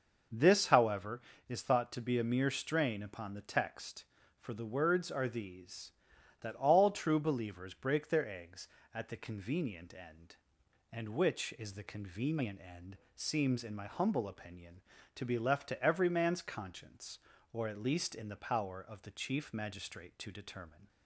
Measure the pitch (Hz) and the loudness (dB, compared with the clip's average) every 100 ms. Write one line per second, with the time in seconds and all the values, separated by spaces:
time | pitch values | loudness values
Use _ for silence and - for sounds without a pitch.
0 | _ _ _ 113 160 196 - 135 113 101 | _ _ _ 6 8 8 8 6 6 0
1 | 101 120 - - - 120 - 123 117 - | -6 -10 -14 -20 -8 -8 4 2 4 -6
2 | 117 120 117 123 135 - - 160 139 104 | 0 2 2 2 2 0 -2 0 0 -2
3 | 101 - 104 104 - - 98 - - - | -8 -8 -8 -8 0 0 0 -8 -14 -14
4 | - _ _ _ - 107 113 127 160 180 | -20 _ _ _ -10 -8 -4 0 2 2
5 | 170 143 127 113 98 90 92 - - _ | 0 -2 -2 -2 -6 -12 -16 -16 -16 _
6 | _ - - _ 113 - 139 175 202 202 | _ -20 -20 _ -10 0 8 10 8 4
7 | - 156 156 131 110 87 92 - 131 151 | 4 4 4 0 -2 -6 -12 -4 2 2
8 | - 160 120 92 85 87 - - - 113 | 4 2 2 -6 -10 -16 -18 -20 -10 -8
9 | 117 117 - 104 95 165 139 85 87 92 | -6 -8 -6 -6 -2 0 -2 -6 -14 -14
10 | 85 80 82 - _ _ _ _ _ 113 | -14 -18 -20 -20 _ _ _ _ _ -6
11 | 110 117 180 - - - 107 98 98 104 | -4 2 2 2 -8 -8 -10 -8 -10 -10
12 | 98 87 135 160 117 98 90 87 90 98 | -8 -4 -2 0 -2 -6 -14 -14 -14 -16
13 | _ - - 156 139 123 113 104 101 - | _ -10 -4 0 2 2 -2 -8 -8 0
14 | 202 160 98 - - 90 85 87 _ - | 2 2 -2 -8 -16 -16 -16 -20 _ -20
15 | - - 123 120 117 139 - - 139 170 | -20 -8 -2 0 2 0 0 2 2 4
16 | 180 175 170 175 - - 95 - - - | 2 4 2 2 -4 -8 -10 -12 -18 -16
17 | - - - - _ 113 110 104 117 165 | -16 -16 -20 -20 _ -4 -4 -2 0 0
18 | - - 107 101 - 117 98 92 104 104 | -2 -6 -8 -8 0 0 0 -6 -10 -12
19 | 104 - - 135 147 113 107 107 - - | -14 -10 -4 -4 -2 -6 -6 -6 -12 -12
20 | 87 - 107 98 95 98 82 80 104 _ | -16 -14 -12 -12 -12 -12 -14 -18 -20 _